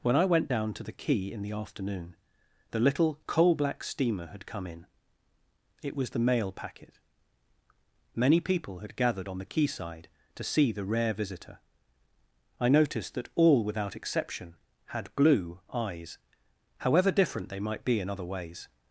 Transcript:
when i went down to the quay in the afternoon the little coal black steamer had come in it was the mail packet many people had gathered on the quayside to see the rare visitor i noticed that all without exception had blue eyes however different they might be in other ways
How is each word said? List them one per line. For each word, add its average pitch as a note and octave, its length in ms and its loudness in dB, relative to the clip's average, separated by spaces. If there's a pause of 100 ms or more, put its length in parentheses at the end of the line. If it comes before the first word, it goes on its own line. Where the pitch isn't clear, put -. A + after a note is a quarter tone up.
when A#2+ 140 2
i E3 100 4
went E3 240 2
down A2 280 -2
to - 100 -10
the - 80 -8
quay G2 400 -2
in G#2 100 -6
the G2+ 80 -4
afternoon G2 640 -6 (560)
the A2+ 80 -2
little C#3+ 480 2
coal E3+ 300 4
black C#3+ 260 -2
steamer G#2 440 -2
had - 200 -14
come F#2+ 200 -6
in E2+ 200 -12 (960)
it C#3+ 140 -6
was C3 140 -2
the A#2 140 0
mail A2+ 280 2
packet - 460 -14 (1160)
many C3+ 240 6
people E3 400 -2
had G2+ 160 -10
gathered G2 340 0
on F#2 120 -6
the F#2+ 60 -6
quayside E2+ 600 -2 (280)
to - 80 -8
see C#3+ 280 2
the G2+ 140 -4
rare A2+ 300 0
visitor F#2+ 460 -8 (960)
i B2 100 2
noticed C#3+ 460 2
that B2 180 -6
all D#3 300 6
without G#2 320 -4
exception - 600 -6 (340)
had A2 260 -8
blue G#2 460 4 (120)
eyes F#2 460 -6 (640)
however F3 300 4
different C3+ 380 0
they G2 100 -6
might G#2+ 240 -4
be A#2+ 160 2
in F#2 80 -2
other F#2+ 180 -4
ways F2 440 -8 (220)